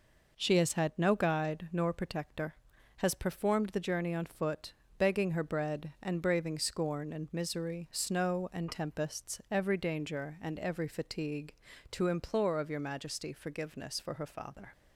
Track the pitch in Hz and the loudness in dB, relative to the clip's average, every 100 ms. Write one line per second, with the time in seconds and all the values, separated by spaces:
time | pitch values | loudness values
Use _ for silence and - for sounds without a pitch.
0 | _ _ _ - - 180 170 - 160 - | _ _ _ -4 6 6 6 4 0 4
1 | 175 208 170 156 156 156 170 175 170 170 | 4 6 4 2 0 -2 -2 0 0 0
2 | 175 156 147 - 156 - - - - - | -4 -4 -6 -4 -4 -6 -20 -20 -20 0
3 | 185 - 190 - 208 214 208 196 175 175 | 0 2 -2 0 2 2 2 -2 0 0
4 | 175 165 165 - 156 151 - - _ - | 0 -2 -4 -2 -2 -2 -10 -18 _ 2
5 | 190 196 190 165 156 156 151 151 156 - | 4 4 2 2 0 0 0 -2 -6 -8
6 | 185 170 180 170 165 156 - - 156 147 | -4 0 2 2 0 -2 -2 0 0 0
7 | 151 160 156 165 170 170 165 170 170 - | -4 -6 -4 -4 -2 -2 -4 -6 -6 -4
8 | - 180 180 180 180 175 165 - 151 - | 0 2 2 2 -2 -4 -4 -2 -4 -2
9 | 156 - - - - 196 190 196 175 156 | -2 -4 -8 -10 0 0 2 2 2 0
10 | 147 147 147 156 160 156 180 170 156 - | -2 -4 -4 -6 -6 -2 -2 -2 -4 -4
11 | 156 - 151 147 151 - - - - - | -6 -4 -4 -4 -8 -18 -20 -20 -14 0
12 | 180 175 - 220 202 156 151 151 143 139 | 2 2 0 2 2 2 0 -2 -2 -4
13 | 147 - 151 143 160 147 156 143 147 - | -6 -6 -8 -8 -8 -6 -6 -8 -6 -6
14 | - 147 147 - - 143 - - - | -6 -6 -6 -8 -10 -12 -18 -18 -20